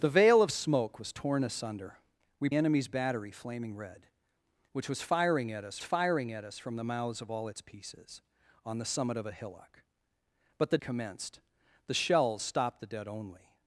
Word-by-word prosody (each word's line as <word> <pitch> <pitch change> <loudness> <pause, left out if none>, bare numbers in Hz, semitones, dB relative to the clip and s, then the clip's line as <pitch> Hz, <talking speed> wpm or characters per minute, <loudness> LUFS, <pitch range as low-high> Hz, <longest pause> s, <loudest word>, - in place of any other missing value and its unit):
The 155 - +5
veil 220 +7 +10
of 210 - +5
smoke 130 -8 +1
was 110 - -8
torn 140 -1 0
asunder; 110 -5 -6 0.4
we 140 - +1
enemy's 150 -4 +4
battery 130 -6 -2
flaming 120 0 -8
red, 105 -3 -14 0.7
which 135 +1 -5
was 135 - -2
firing 170 -8 +2
at 105 -1 -7
us 100 -1 -9
firing 175 -8 +1
at 110 -1 -8
us 105 -1 -11
from 125 -2 -8
the 115 - -6
mouths 120 -1 -3
of 115 -1 -11
all 110 0 -4
its 105 - -10
pieces, 100 - -15 0.4
on 110 0 -5
the 115 - -6
summit 125 -1 0
of 115 -1 -5
a 105 - -7
hillock. - - -15 0.7
But 155 - +1
the 160 - +6
commenced, 120 -7 -7 0.4
the - - -4
shells 110 -1 +4
stopped 120 +2 -1
the 110 - -11
dead 105 -1 -9
only. 100 -3 -12
120 Hz, 185 wpm, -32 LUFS, 105-140 Hz, 0.7 s, veil